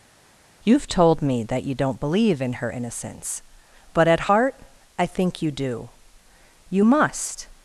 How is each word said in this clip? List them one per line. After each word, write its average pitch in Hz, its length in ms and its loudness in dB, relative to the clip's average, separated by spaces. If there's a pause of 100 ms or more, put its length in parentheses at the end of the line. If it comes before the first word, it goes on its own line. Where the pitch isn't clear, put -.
(640)
You've 254 220 4
told 165 360 4
me 131 220 0
that 120 200 -4
you 135 100 -4
don't 131 260 -2
believe 165 440 0
in 127 120 -4
her 120 160 -6
innocence, - 720 -10 (520)
but 165 120 4
at 165 220 2
heart 233 300 2 (420)
I 180 80 0
think - 360 -4
you 156 100 -2
do. 123 380 -6 (800)
You 190 160 2
must. - 680 2 (160)